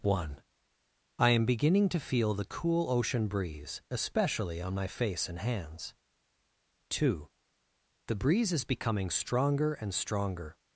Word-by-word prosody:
One... 90 -8 -1 0.8
I 120 - +7
am 115 -1 +5
beginning 150 - +4
to 175 - 0
feel 115 -6 +1
the 100 0 -4
cool 170 - -1
ocean 120 -2 +1
breeze, 85 -8 -5
especially 85 -1 -1
on 90 +1 -5
my 95 0 -2
face 95 -2 -2
and 85 - -8
hands. 85 -6 -5 1.0
Two... 110 - 0 0.8
The 115 - -1
breeze 175 - +2
is 150 -8 0
becoming 110 -7 -1
stronger 140 - +2
and 105 -6 -6
stronger. 95 -4 -2
110 Hz, 135 wpm, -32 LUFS, 95-130 Hz, 1.0 s, I